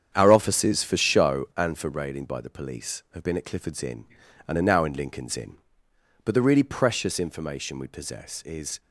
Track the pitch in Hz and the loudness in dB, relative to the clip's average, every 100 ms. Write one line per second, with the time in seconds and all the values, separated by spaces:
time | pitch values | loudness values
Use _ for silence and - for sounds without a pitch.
0 | _ 98 98 107 104 - 104 101 - 90 | _ 6 8 8 6 0 0 0 -2 0
1 | - 104 76 67 64 - 85 76 80 73 | 4 4 4 2 -6 -4 -4 -2 -6 -6
2 | 71 69 67 64 60 - 67 60 - - | -8 -8 -8 -8 -10 -12 -10 -10 -10 -12
3 | _ 87 90 87 - 92 - 76 64 58 | _ -8 -4 -4 -4 -8 -8 -8 -8 -10
4 | 57 _ - _ - 82 95 90 78 69 | -16 _ -20 _ -4 0 4 4 2 -4
5 | 69 - 62 65 50 - _ _ _ _ | -8 -8 -10 -10 -10 -18 _ _ _ _
6 | _ _ - 117 127 143 135 - 127 - | _ _ -2 2 4 4 2 2 2 2
7 | 95 - 85 - 78 69 - 67 65 - | -4 -4 -6 -6 -8 -8 -10 -10 -10 -12
8 | 71 57 - - - 80 73 - _ | -12 -12 -14 -14 -12 -10 -10 -14 _